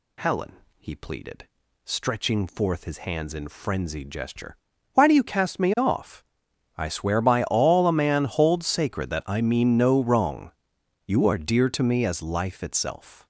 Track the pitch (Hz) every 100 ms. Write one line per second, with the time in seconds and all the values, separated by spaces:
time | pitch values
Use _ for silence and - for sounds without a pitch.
0 | _ - 170 107 - - _ _ - 73
1 | - 64 - - - _ _ _ - -
2 | - 110 - 107 92 - 101 85 - 76
3 | - 82 76 78 73 - - 95 87 76
4 | 69 73 65 - - - _ _ _ -
5 | 302 294 - 196 185 - 185 220 254 98
6 | - - _ _ _ _ _ - 78 -
7 | 101 107 120 123 110 110 147 180 180 160
8 | 147 143 143 - 156 175 - - 147 -
9 | 65 80 - 104 113 120 123 117 123 135
10 | 120 117 87 62 50 _ _ _ _ _
11 | - 104 202 92 80 117 127 - 123 123
12 | 110 85 80 85 92 - 90 - 65 -
13 | - -